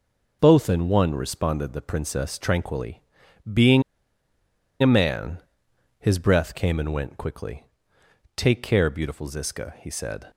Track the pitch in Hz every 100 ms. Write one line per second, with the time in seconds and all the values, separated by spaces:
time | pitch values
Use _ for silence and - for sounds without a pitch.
0 | _ _ _ _ 151 160 - 85 87 101
1 | 87 71 67 - 82 76 71 69 - 80
2 | 76 69 69 - - 87 - 71 57 -
3 | _ _ _ _ - 104 123 131 - _
4 | _ _ _ _ _ _ _ _ 131 117
5 | 82 58 58 85 _ _ _ _ _ _
6 | 107 92 98 87 82 - 90 82 76 73
7 | 67 - - - 52 - _ _ _ _
8 | _ _ _ - 127 120 - 107 80 71
9 | 73 - 73 73 71 - - - - -
10 | 58 52 -